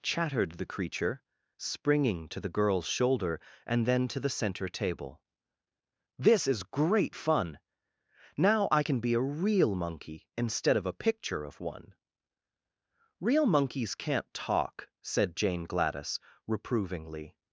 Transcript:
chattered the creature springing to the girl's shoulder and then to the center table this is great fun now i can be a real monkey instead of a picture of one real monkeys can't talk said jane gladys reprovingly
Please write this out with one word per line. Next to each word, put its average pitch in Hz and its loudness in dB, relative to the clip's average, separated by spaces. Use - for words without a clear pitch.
chattered 131 0
the 87 -6
creature 95 -2
springing 127 0
to - -8
the 92 -4
girl's 101 2
shoulder 98 0
and 120 0
then 127 2
to 131 -6
the 135 -2
center 98 -2
table 78 -4
this 202 6
is 113 0
great 170 0
fun 98 0
now 202 2
i 151 4
can 143 0
be 117 2
a 117 2
real 151 2
monkey 82 -4
instead 120 2
of 90 0
a 92 0
picture - -4
of 73 -12
one - -10
real 277 2
monkeys 139 2
can't - -2
talk - -2
said 95 -2
jane 90 0
gladys 80 -2
reprovingly 85 -4